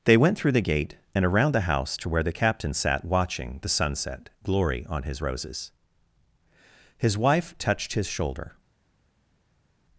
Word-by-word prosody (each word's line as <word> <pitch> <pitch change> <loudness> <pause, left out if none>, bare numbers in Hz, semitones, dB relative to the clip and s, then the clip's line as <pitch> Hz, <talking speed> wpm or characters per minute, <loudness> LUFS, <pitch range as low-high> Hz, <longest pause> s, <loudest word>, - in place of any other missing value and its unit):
They 115 -1 +10
went 170 - +5
through 145 -7 +2
the 125 - +5
gate 75 -8 -1 0.2
and 95 - +3
around 105 +12 +4
the 115 - +3
house 70 -6 -1
to - - -6
where 80 -1 +1
the 85 - -2
Captain 90 -6 0
sat 70 +1 +1
watching 90 -8 -2
the - - -5
sunset 70 -1 -1
glory 90 -10 0
on - - -4
his 70 +2 -7
roses. 65 -4 -5 1.3
His 110 -3 +1
wife 165 +8 +2
touched 105 -5 -1
his - - -1
shoulder. 65 - -5
90 Hz, 155 wpm, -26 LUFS, 75-115 Hz, 1.3 s, They